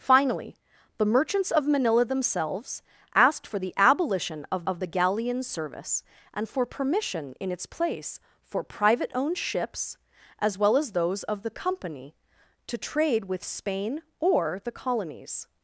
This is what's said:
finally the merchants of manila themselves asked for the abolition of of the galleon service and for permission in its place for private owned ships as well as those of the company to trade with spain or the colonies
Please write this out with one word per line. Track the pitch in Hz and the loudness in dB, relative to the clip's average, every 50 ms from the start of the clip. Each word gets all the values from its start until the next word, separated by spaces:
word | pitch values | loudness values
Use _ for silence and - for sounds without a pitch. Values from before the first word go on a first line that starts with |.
finally | - - 254 269 285 269 202 165 - 156 - _ _ _ _ _ _ _ _ | 6 6 6 6 6 4 0 -2 -4 -10 -14 _ _ _ _ _ _ _ _
the | _ 214 | _ 2
merchants | 208 220 254 311 - - 392 381 - | 4 4 4 4 4 0 0 0 2
of | - 302 269 | 2 2 2
manila | 294 294 277 254 233 226 233 247 | 4 2 4 4 4 4 4 2
themselves | 214 262 269 247 - - 185 160 156 147 139 131 - - - _ _ _ _ _ _ _ | 2 0 -4 -2 -2 -4 -4 -2 -2 -4 -6 -6 -10 -14 -14 _ _ _ _ _ _ _
asked | 190 226 277 311 - - | 6 6 6 4 -2 -10
for | - - 196 | -6 -6 -4
the | 185 185 - | -4 -4 2
abolition | - 196 226 285 302 349 247 202 175 - - 165 151 143 - | 4 6 6 6 4 2 0 0 -2 -2 -4 -8 -10 -6 -4
of | - 180 165 | -6 -4 -2
of | 185 180 170 | -4 -4 -4
the | 185 | -6
galleon | 170 - 180 180 185 202 220 233 240 247 254 254 | -4 0 2 2 2 2 0 -2 -2 -2 -4 -4
service | - - 165 156 147 - - - - - - _ _ - - _ _ - | -6 -6 -6 -6 -6 -8 -10 -8 -6 -6 -6 _ _ -20 -20 _ _ -4
and | - 220 | -4 -4
for | - - 269 247 | -2 0 -2 -2
permission | 247 - - 269 262 302 427 415 - - 165 147 135 127 _ | -2 -2 -4 0 0 0 0 0 -2 -6 -6 -6 -6 -8 _
in | 196 190 | -4 -4
its | 180 180 - | -4 -4 -8
place | _ - - 330 339 254 156 - - - - _ _ _ _ | _ -4 -2 -2 -2 -2 -4 -8 -12 -12 -14 _ _ _ _
for | _ _ - 196 - | _ _ -6 -6 -6
private | _ - - 208 208 240 247 330 - - | _ -4 2 4 4 4 4 0 -4 -2
owned | 254 269 302 359 | -2 0 0 -2
ships | - - - - 180 180 - - - - - - _ _ _ _ _ - - - _ | -4 -4 -4 -2 -2 -4 -4 -6 -10 -10 -10 -12 _ _ _ _ _ -20 -20 -6 _
as | - 214 185 | -2 -2 2
well | 185 208 208 226 | 2 2 4 4
as | 277 311 240 180 | 4 2 0 0
those | 180 170 175 190 202 - | 0 0 0 -2 -4 -4
of | - 214 202 202 | -4 -6 -4 -4
the | 220 | -8
company | _ - - 359 381 - - 170 151 131 131 147 _ _ _ _ _ _ _ _ _ _ _ | _ -2 -2 -2 -2 -2 -6 -8 -8 -8 -12 -14 _ _ _ _ _ _ _ _ _ _ _
to | - - | -8 -8
trade | 226 - - - 294 311 311 254 214 196 | -6 -6 -4 0 2 2 4 2 0 0
with | 180 185 185 - | -2 -4 -4 -4
spain | - - - _ 202 190 190 196 214 269 320 _ _ _ _ | -10 -12 -6 _ -4 -2 -2 -2 -4 -4 -6 _ _ _ _
or | 302 370 359 190 170 156 170 202 _ | 2 2 4 4 2 0 -4 -4 _
the | 240 | -8
colonies | - - - 262 247 226 185 160 131 101 127 - - - - _ _ _ | -10 -4 -4 -2 -2 -2 -2 -6 -8 -12 -12 -12 -12 -12 -12 _ _ _